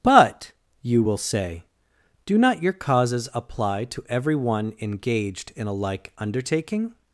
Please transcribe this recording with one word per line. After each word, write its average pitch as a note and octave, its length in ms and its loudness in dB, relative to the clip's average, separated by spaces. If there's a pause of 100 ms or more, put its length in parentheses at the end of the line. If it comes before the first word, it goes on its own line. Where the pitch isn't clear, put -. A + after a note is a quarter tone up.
"But," A#3+ 480 6 (300)
you A#2+ 220 2
will G#2+ 160 2
say, F2 460 -4 (640)
"do G3+ 120 2
not A#3 240 2
your F#3 100 0
causes B2 640 -2
apply G#2 520 -4
to - 220 -14
every C3+ 280 -2
one A2 440 -2
engaged G#2 760 -6
in G#2+ 120 -6
a G2+ 60 -4
like G2 440 -6
undertaking?" D#3+ 760 -4 (200)